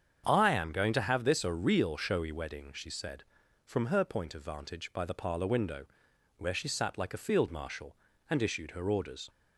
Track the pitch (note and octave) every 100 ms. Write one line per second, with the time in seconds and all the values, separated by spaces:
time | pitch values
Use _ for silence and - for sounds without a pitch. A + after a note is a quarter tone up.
0 | _ _ - D#3+ G#3+ A#2+ D#2+ D#2+ G#2+ A#2+
1 | G#2+ B2+ A#2+ D#3+ F2+ E2+ A2 G3+ F#2 D2+
2 | - F#2 D#2+ D2+ D#2+ D2 C#2+ - E2 -
3 | E2+ C#2+ - _ _ _ - B2+ A#2 G3
4 | F#3 - E2 D#2+ D2+ D2+ D2 E2+ - -
5 | F2 F2 F#2 E2+ F#2+ B2 G2 C#2+ C#2 _
6 | _ _ _ _ E2 G2+ C#3+ - G#2+ -
7 | F#2 - - G3+ G2+ D#2 C2 - D2 _
8 | _ _ _ D3+ G#2+ - D#2 F2 F2+ G#2
9 | D2 C2 - _ _